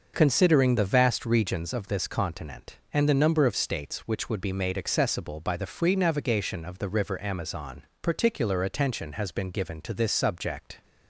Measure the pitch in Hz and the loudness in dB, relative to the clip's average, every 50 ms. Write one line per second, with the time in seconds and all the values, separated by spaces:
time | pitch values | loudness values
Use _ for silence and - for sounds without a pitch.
0 | _ _ - - 156 143 - - 185 165 160 139 131 127 123 117 104 95 123 127 | _ _ 2 4 4 4 6 4 4 6 6 6 6 4 4 2 2 4 4 6
1 | 127 127 - - - 117 117 117 104 - 95 85 85 85 - 120 98 - 104 92 | 6 4 2 0 0 2 2 2 4 2 -2 -4 -2 -4 -4 -6 -4 -2 -2 -2
2 | - - - - 101 87 80 - 85 73 64 58 _ - - - _ _ - 147 | -2 -2 -2 -2 -2 -2 -2 -6 -10 -10 -10 -12 _ -18 -20 -20 _ _ 0 2
3 | 147 147 143 135 147 160 165 156 143 123 - - - - 92 76 71 - - - | 4 4 4 4 4 4 4 4 4 2 2 0 -4 -2 -4 -6 -4 -8 -10 -10
4 | - - 110 - - - 117 98 - 98 92 98 95 92 92 95 - - - - | -4 -4 -4 -4 -2 -4 -4 -2 -2 -2 -2 0 0 0 -2 -2 -4 -2 0 0
5 | 139 117 - - 85 78 76 78 80 92 90 85 101 - - - 165 175 196 185 | 0 0 -2 -4 -6 -6 -10 -6 -4 -4 -2 -2 -4 -8 -4 0 0 0 2 2
6 | 185 170 151 147 117 - 113 107 95 - - 85 82 85 92 - 104 92 92 107 | 2 0 0 0 -2 0 0 0 0 -2 -6 -6 -6 -8 -6 -6 -4 -2 0 0
7 | 98 - 98 85 98 101 95 90 82 - - 80 73 67 64 67 - _ _ _ | 0 0 -4 -4 -2 -4 -4 -4 -4 -6 -8 -8 -8 -8 -12 -14 -18 _ _ _
8 | - 170 160 - - 233 - - 123 101 95 90 92 98 - - 143 135 117 - | -2 -2 0 2 0 0 2 0 0 0 2 0 0 -2 0 0 0 0 0 -4
9 | 85 76 76 - 104 95 - - 95 92 90 107 92 - 82 80 - - 104 95 | -8 -8 -4 -6 -6 -4 -4 -4 -4 -4 -4 -4 -4 -4 -6 -10 -8 -8 -4 -2
10 | 113 104 - - - 113 90 - - 82 71 - _ _ - - _ _ _ _ | -2 -2 0 0 0 -2 -2 -2 -6 -6 -6 -6 _ _ -20 -20 _ _ _ _
11 | _ | _